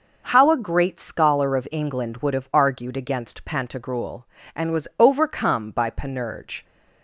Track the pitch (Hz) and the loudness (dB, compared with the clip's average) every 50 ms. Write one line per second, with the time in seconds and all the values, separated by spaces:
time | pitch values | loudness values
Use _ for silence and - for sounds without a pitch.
0 | _ _ _ _ _ - - 254 277 302 320 269 202 175 170 175 175 185 170 - | _ _ _ _ _ 4 6 6 6 6 4 0 -2 0 2 2 2 2 0 -4
1 | - - - - 160 151 147 143 143 139 135 131 127 - - 156 151 147 131 127 | -4 -4 0 2 4 4 4 2 2 2 0 0 -2 -2 -6 -4 -4 -2 -2 -4
2 | 120 113 113 120 - 143 131 131 123 _ - 156 139 135 131 - 120 123 123 135 | -4 -4 -6 -4 -4 -2 -2 -2 -4 _ 2 4 4 4 0 -4 -10 -8 -8 -8
3 | 127 - 135 127 120 - - - - - 165 139 123 - - 127 - - 127 120 | -4 -4 -4 -4 -4 -8 -12 -12 -10 -6 -6 -6 -6 -6 -8 -10 -6 -4 -4 -4
4 | - 80 78 117 - _ _ - - - _ - 165 165 165 160 - - _ - | -4 -6 -8 -12 -16 _ _ -20 -20 -16 _ -6 -4 -2 -2 -4 -4 -6 _ 6
5 | 226 269 269 269 311 302 - - 220 180 139 113 107 107 - 127 117 117 _ - | 6 6 6 4 0 0 0 -2 -2 0 0 -2 -4 -4 -2 -2 -2 -2 _ -4
6 | - 139 131 127 123 113 95 - - - - - _ _ _ _ _ _ _ _ | -6 -4 -4 -6 -6 -6 -8 -10 -12 -12 -14 -14 _ _ _ _ _ _ _ _